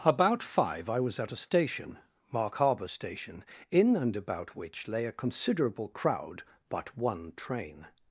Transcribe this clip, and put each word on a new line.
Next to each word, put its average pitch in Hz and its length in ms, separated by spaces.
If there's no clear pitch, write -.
About 185 380
five 85 480
I 113 100
was 123 200
at 113 120
a 123 40
station, - 640
mark 113 240
Harbour 120 320
Station, - 580
in 220 260
and 123 200
about 90 400
which - 320
lay 113 180
a 113 60
considerable 123 760
crowd, 85 520
but - 280
one 87 400
train. 80 480